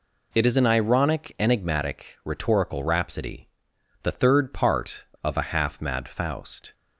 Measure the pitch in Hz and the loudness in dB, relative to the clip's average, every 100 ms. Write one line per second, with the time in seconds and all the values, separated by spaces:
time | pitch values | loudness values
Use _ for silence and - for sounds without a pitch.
0 | _ _ _ 113 117 123 123 113 107 123 | _ _ _ 2 2 4 4 4 4 4
1 | 143 160 - - 110 120 87 76 71 - | 4 0 -6 -2 0 2 0 -2 -4 -8
2 | - - - 76 - 107 90 71 71 82 | -16 -12 -8 -4 2 2 2 -2 0 0
3 | 90 - 62 - - _ _ _ _ _ | 0 -6 -6 -10 -18 _ _ _ _ _
4 | 90 - 127 143 131 - 117 67 - - | -6 2 4 4 0 0 0 0 -4 -12
5 | - _ 78 73 67 82 73 - 76 65 | -16 _ -4 -2 -2 -2 -2 -4 -6 -6
6 | 65 - 85 58 - - - _ _ | -8 -6 -6 -6 -8 -8 -10 _ _